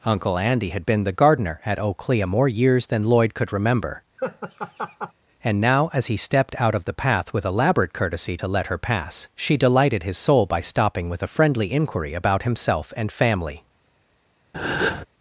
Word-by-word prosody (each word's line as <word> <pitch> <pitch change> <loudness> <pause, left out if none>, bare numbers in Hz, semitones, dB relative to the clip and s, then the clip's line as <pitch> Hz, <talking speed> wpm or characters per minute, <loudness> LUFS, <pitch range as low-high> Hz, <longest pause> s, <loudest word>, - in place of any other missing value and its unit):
Uncle 95 -5 0
Andy 115 -1 0
had 85 -1 -7
been 105 -3 +1
the 100 -1 -2
gardener 115 - +3
at 100 -2 -2
Oaklea 105 +2 -1
more 110 +10 +2
years 125 0 +3
than 110 -3 -1
Lloyd 115 -2 +3
could - - -3
remember, 110 +3 -1 1.4
and 100 -1 0
now 135 +7 +3
as 130 -6 0
he 110 - -2
stepped 135 +6 +2
out 110 -2 +2
of 105 - -3
the - - -5
path - - -1
with - - -3
elaborate - - +1
courtesy 90 - -3
to 90 +2 -6
let 95 -1 -1
her - - -4
pass, - - -3
she 155 - +1
delighted 130 - +3
his 95 -3 -1
soul - - +4
by - - -2
stopping 85 -1 0
with 85 0 -6
a - - -3
friendly 140 -10 +1
inquiry 140 - -2
about 95 +3 0
himself 120 -2 0
and 110 -2 -3
family. 95 - -1
110 Hz, 175 wpm, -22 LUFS, 95-125 Hz, 1.4 s, soul